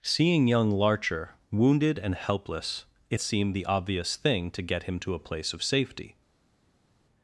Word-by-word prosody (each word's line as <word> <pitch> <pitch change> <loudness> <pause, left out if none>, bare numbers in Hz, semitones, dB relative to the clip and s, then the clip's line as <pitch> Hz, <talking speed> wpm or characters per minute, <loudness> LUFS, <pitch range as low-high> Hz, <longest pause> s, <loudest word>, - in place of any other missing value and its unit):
Seeing 155 -4 +4
young 115 -3 +4
Larcher 105 +1 +1 0.2
wounded 145 +8 +4
and 95 -3 -3
helpless, 100 +2 -4 0.2
it - - -1
seemed 100 -2 0
the 95 -2 -4
obvious 95 -2 -1
thing 105 - 0
to - - -7
get 85 -1 -3
him 90 0 -5
to 95 - -4
a 85 - -5
place 80 +2 -5
of 85 - -13
safety. 130 -2 -1
100 Hz, 160 wpm, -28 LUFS, 90-125 Hz, 0.2 s, Seeing